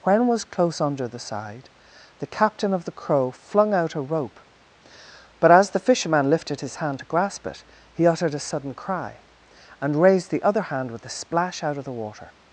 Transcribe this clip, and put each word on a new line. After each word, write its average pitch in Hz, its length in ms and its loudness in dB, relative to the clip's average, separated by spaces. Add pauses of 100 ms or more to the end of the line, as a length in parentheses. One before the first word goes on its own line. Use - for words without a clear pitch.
When 214 240 4
was 233 180 0
close 175 360 -2
under 139 260 -2
the 117 120 -10
side, 107 500 -10 (500)
the - 80 -8
captain 208 460 0
of 180 120 -4
the 165 60 -10
Crow 131 400 0
flung 208 420 0
out 170 220 0
a 160 60 -4
rope; 139 380 -6 (1000)
but 165 120 8
as 190 200 8
the 185 80 -2
fisherman 156 500 2
lifted 151 320 -2
his 135 160 -8
hand 143 220 -4
to - 60 -16
grasp 190 420 -4
it, - 180 -12 (280)
he 165 140 2
uttered 165 280 0
a 143 40 -6
sudden 139 340 -8
cry, 131 480 -8 (600)
and 147 200 0
raised 185 300 4
the 156 120 -2
other 208 200 2
hand 131 280 -6
with 117 140 -12
a 123 40 -14
splash 175 540 -4
out 147 140 -2
of 135 80 -10
the 139 80 -10
water. 107 400 -12 (200)